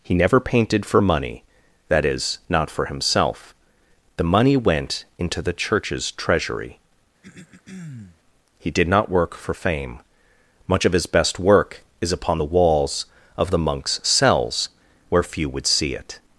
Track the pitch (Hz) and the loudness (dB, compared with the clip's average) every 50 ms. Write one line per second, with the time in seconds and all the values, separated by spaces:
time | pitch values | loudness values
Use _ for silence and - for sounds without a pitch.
0 | _ - 92 87 87 92 127 127 - - - 120 113 - 113 107 101 - - 107 | _ 0 2 4 4 6 4 4 4 4 2 2 2 4 0 0 0 2 2 4
1 | 104 92 80 71 67 62 57 58 _ _ _ _ _ _ _ _ _ _ 85 78 | 4 4 2 0 -2 -6 -10 -14 _ _ _ _ _ _ _ _ _ _ 0 2
2 | 76 73 67 80 - - - - _ _ 87 80 76 - - - 73 - 71 69 | 2 2 -2 -2 -4 -6 -8 -8 _ _ 0 0 0 -2 -4 -6 -6 -6 -6 -4
3 | - - - 104 85 64 57 - - - - _ _ _ _ _ _ _ _ _ | -4 0 0 2 0 0 -2 -8 -18 -20 -20 _ _ _ _ _ _ _ _ _
4 | _ _ _ - 87 85 90 98 120 139 139 135 110 98 82 73 67 65 - - | _ _ _ -4 0 2 4 4 4 4 2 2 2 2 0 0 -2 -6 -10 -10
5 | - _ _ - 90 82 - 90 73 87 85 - - - 110 98 - - 71 65 | -10 _ _ -8 -6 -6 -4 -4 -4 -4 -4 -4 -4 -2 -2 -2 -2 -4 -6 -6
6 | - - - - - - 90 80 - - 60 53 55 62 - _ _ _ _ _ | -6 -8 -8 -6 0 0 0 0 0 -4 -6 -8 -8 -12 -14 _ _ _ _ _
7 | _ _ _ _ _ 190 _ - 170 _ - 180 _ - 190 185 170 156 135 117 | _ _ _ _ _ -20 _ -20 -20 _ -20 -20 _ -18 -18 -16 -14 -14 -14 -14
8 | 104 90 85 _ _ _ _ _ _ _ _ _ - 107 - - 85 82 95 101 | -16 -18 _ _ _ _ _ _ _ _ _ _ -8 -4 -2 -2 0 2 2 0
9 | 110 - 92 87 85 - - - - - 85 - - 92 80 71 69 62 57 - | 0 2 0 0 0 0 -6 -12 -8 -8 -8 -4 -2 -4 -4 -2 -6 -10 -12 -16
10 | _ _ _ _ _ _ _ _ _ _ _ _ _ - 92 92 - 101 85 90 | _ _ _ _ _ _ _ _ _ _ _ _ _ -2 0 2 2 2 2 0
11 | - - - 85 80 - - - 87 95 104 90 76 - - - _ _ _ _ | -2 2 2 2 2 2 -4 0 4 6 6 6 4 0 -10 -20 _ _ _ _
12 | - 85 90 - - - 85 80 76 73 85 90 87 82 78 76 69 69 - - | -4 -4 -4 -4 -2 -2 -2 -2 -2 0 2 4 4 4 4 2 0 -2 -4 -8
13 | - _ _ _ _ _ _ - 90 90 92 85 82 76 71 69 - - - - | -8 _ _ _ _ _ _ -4 -2 0 0 0 0 -2 -2 -4 -4 -6 -6 -4
14 | - - - - 135 131 92 69 58 57 - - - - _ _ _ _ _ _ | -2 0 2 4 4 4 4 2 0 -2 -4 -6 -8 -8 _ _ _ _ _ _
15 | _ _ 95 87 85 - - 85 78 69 65 69 67 - - - 78 69 62 57 | _ _ 2 2 2 0 -4 -6 -6 -4 -4 -4 -2 -2 0 0 0 -4 -6 -8
16 | - - - - _ _ _ | -10 -16 -20 -20 _ _ _